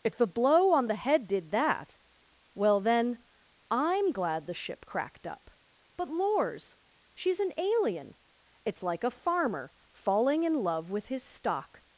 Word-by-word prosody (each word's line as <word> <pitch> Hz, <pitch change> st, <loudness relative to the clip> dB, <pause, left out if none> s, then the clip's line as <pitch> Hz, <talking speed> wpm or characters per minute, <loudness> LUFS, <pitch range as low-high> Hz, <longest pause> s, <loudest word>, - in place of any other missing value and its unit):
If 225 Hz, -, -1 dB
the 240 Hz, 0 st, +4 dB
blow 300 Hz, -, +5 dB
on 270 Hz, -6 st, +4 dB
the 215 Hz, -, 0 dB
head 265 Hz, +1 st, +1 dB
did 190 Hz, -5 st, -2 dB
that... 230 Hz, +9 st, 0 dB, 0.6 s
well 205 Hz, 0 st, +4 dB
then, 235 Hz, +2 st, +2 dB, 0.5 s
I'm 345 Hz, -, +2 dB
glad 165 Hz, -, -3 dB
the 175 Hz, -, -5 dB
ship -, -, -8 dB
cracked -, -, -7 dB
up." -, -, -12 dB, 0.5 s
"But, 355 Hz, 0 st, -4 dB
Lors! 390 Hz, +6 st, -1 dB, 0.4 s
She's 370 Hz, +1 st, 0 dB
an 385 Hz, -2 st, 0 dB
alien! 425 Hz, +5 st, 0 dB, 0.5 s
It's 215 Hz, -, -3 dB
like 175 Hz, 0 st, -3 dB
a 245 Hz, -, +1 dB
farmer, 345 Hz, +8 st, -2 dB, 0.2 s
falling 255 Hz, +11 st, +1 dB
in 315 Hz, -7 st, +1 dB
love 165 Hz, -1 st, -2 dB
with 205 Hz, +1 st, -5 dB
his 260 Hz, 0 st, 0 dB
stock! -, -, 0 dB
245 Hz, 155 wpm, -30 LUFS, 205-335 Hz, 0.6 s, blow